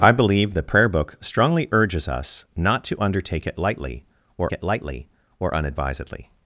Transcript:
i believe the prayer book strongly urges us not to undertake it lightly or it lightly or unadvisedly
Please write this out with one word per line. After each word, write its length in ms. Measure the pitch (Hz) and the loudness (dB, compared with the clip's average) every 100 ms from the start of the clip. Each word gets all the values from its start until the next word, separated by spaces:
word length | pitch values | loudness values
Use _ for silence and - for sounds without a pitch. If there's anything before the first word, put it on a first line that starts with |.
i 80 | 104 | 6
believe 440 | 123 107 101 101 | 6 4 4 2
the 80 | 87 | 0
prayer 260 | - 101 113 | 2 4 4
book 280 | 85 73 - | 2 -2 -8
strongly 460 | - - 135 170 143 | -6 2 2 2 2
urges 360 | 110 107 87 - | 2 2 0 -4
us 380 | 64 69 - - | -4 -6 -10 -10
not 280 | - 90 123 | -2 0 0
to 140 | - - | -4 -2
undertake 460 | 101 95 - 90 | 0 -2 -4 -6
it 140 | - - | -6 -4
lightly 440 | 95 - 69 58 _ _ _ | -4 -2 -8 -10 _ _ _
or 160 | - 87 | -6 -4
it 140 | - | -2
lightly 420 | 90 110 73 64 - _ _ _ | -4 -4 -6 -10 -14 _ _ _
or 160 | 90 | -4
unadvisedly 800 | 78 73 69 69 67 - - - _ | -2 -2 -2 -4 -6 -10 -14 -18 _